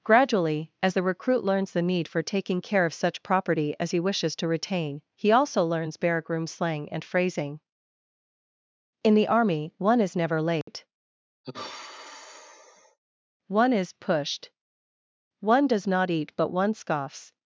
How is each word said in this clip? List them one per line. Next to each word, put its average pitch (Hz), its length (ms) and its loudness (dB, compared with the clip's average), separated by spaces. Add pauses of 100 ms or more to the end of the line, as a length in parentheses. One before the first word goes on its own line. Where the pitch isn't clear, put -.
Gradually, 185 760 2
as 190 140 2
the 185 100 2
recruit 185 400 0
learns 196 300 0
the 175 100 0
need 175 240 0
for 165 160 -2
taking 190 400 -2
care 190 240 2
of 160 80 -2
such - 300 -4
property 160 560 0
as 170 100 -2
he 180 80 0
wishes 170 380 -2
to 170 120 -4
retain, 160 540 -4 (140)
he 208 160 2
also 233 320 2
learns 165 320 -2
barrack 170 340 -2
room 165 160 -2
slang 160 460 -6
and 160 120 -6
phrasing. 170 560 -2 (1400)
In 214 140 6
the 214 120 4
Army, 185 500 0
one 226 220 2
is 190 140 0
never 165 260 0
late: 160 440 -4 (2750)
one 226 240 4
is 190 220 0
"pushed." - 560 -4 (880)
One 247 300 4
does 208 180 0
not 185 240 2
eat, 156 240 -2
but 165 160 0
one 196 240 0
"scoffs." - 580 -8 (220)